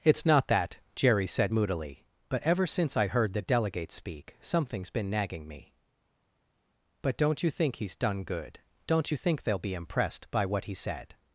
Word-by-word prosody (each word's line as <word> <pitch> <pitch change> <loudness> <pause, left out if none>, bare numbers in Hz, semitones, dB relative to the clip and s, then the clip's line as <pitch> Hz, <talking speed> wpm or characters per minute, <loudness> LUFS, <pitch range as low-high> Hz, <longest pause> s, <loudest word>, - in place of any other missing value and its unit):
"It's 155 +1 +6
not 150 -4 +6
that," - - +1 0.2
Jerry 105 -7 +4
said 110 - +3
moodily. 95 -10 -2 0.2
"But - - -2
ever 180 +4 +3
since 160 -2 +3
I 105 -2 +3
heard 110 -2 +1
the 105 - -1
Delegate 105 -10 -1
speak, 75 -3 -6
something's 125 - -1
been 105 -4 -3
nagging 90 -7 -3
me." 70 -5 -16 1.3
"But - - 0
don't 150 +2 +1
you 165 - +3
think 145 -3 -1
he's 100 -5 -4
done 100 -1 -1
good? 85 -4 -7 0.3
Don't 160 -1 +2
you 150 - -1
think 160 0 -1
they'll 105 -4 0
be 95 +2 -5
impressed 85 -2 -3
by 100 - +1
what 100 0 -2
he 100 - -7
said?" 95 - -3
105 Hz, 185 wpm, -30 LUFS, 95-145 Hz, 1.3 s, It's